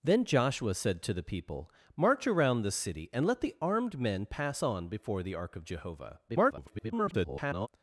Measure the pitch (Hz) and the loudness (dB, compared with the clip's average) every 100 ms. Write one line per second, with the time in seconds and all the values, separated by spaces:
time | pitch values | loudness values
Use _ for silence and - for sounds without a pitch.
0 | 147 220 233 139 127 - 117 92 - 87 | 6 4 6 4 4 0 -2 0 0 0
1 | - 90 - 92 80 71 73 _ _ - | -2 -4 -2 -6 -6 -8 -10 _ _ 2
2 | 190 285 277 180 135 120 101 - 101 78 | 4 4 2 4 4 4 0 -2 -4 -6
3 | 82 120 165 254 302 - 165 214 240 151 | -6 0 0 2 -2 -2 0 0 0 0
4 | 120 95 104 - 143 139 147 95 85 104 | 0 0 -4 -4 -4 0 -2 0 -4 -6
5 | - 98 90 85 87 95 80 85 90 76 | -2 -2 -2 -4 -6 -10 -8 -8 -8 -10
6 | 60 - _ 120 247 - - - 220 226 | -14 -16 _ 2 2 2 -12 -8 -6 -2
7 | 202 107 85 69 143 175 - _ | 0 0 0 -2 -4 -4 -6 _